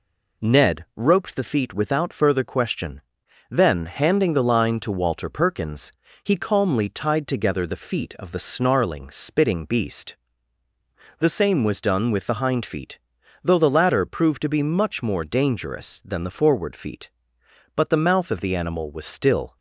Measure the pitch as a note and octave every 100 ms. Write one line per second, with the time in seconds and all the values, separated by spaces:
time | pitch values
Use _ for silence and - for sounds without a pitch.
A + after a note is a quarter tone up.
0 | _ _ _ _ A2 C3 A#2 D#2+ - -
1 | A#2+ F#3+ - - B2 D3 B2+ F#2 G#2 C#3
2 | E3+ - D3 C3 B2 C3 A#2 - E2 C#2
3 | _ _ _ _ _ C3 F3+ F2+ E2 -
4 | D3+ G3 F#3 C#3+ A#2+ A#2 A2+ A2+ - F#2+
5 | F2 D#2+ E2 - F3 - D#2 D2+ - _
6 | _ - - - - G3+ G3 B2 G2+ -
7 | D3+ D#3 C#3+ A#2 G2+ F2+ E2+ F2 - F#2
8 | E2 - F2 F2 - - B2+ C3 G2+ D2
9 | C2+ - - - C#3 E2+ D#2 A#2 D2 -
10 | - - _ _ _ _ _ _ _ _
11 | - _ E3 - G3+ F#3 G#2+ G2+ G#2 F#2+
12 | A#2 G2+ - A2 B2+ B2 - D#2 C2 -
13 | _ _ _ _ C#3+ F3+ D3+ C#3+ F3+ A#2+
14 | F2+ - E3 D3 D3+ D3+ D3 F3 G#3 -
15 | A2+ F#2 D#2 B2 C#3+ A2 D2 B1+ - -
16 | - F#2 F2 - D3+ B2 D#2+ - D2+ A1+
17 | - _ _ _ _ _ _ - D#3 D#3
18 | E3 F#3 F3 F#2+ G2 F2+ E2+ E2 D#2 D2+
19 | - - C3+ F#2+ A#1+ _